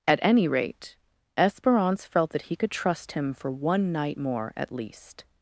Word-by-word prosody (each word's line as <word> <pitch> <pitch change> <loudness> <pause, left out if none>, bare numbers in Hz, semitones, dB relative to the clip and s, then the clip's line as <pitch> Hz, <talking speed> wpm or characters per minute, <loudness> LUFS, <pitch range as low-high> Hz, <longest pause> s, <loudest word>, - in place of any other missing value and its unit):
At 150 -1 +6
any 220 -5 +6
rate, 130 -5 -2 0.4
Espérance 195 +1 +3
felt 165 -3 +1
that 150 - -4
he 170 - -5
could 220 +4 -2
trust 175 -3 -2
him 140 -3 -3
for 135 +2 -6
one 175 +8 0
night 150 -3 -3
more 125 -5 -4
at - - -6
least. 115 -4 -11
160 Hz, 175 wpm, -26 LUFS, 135-185 Hz, 0.4 s, At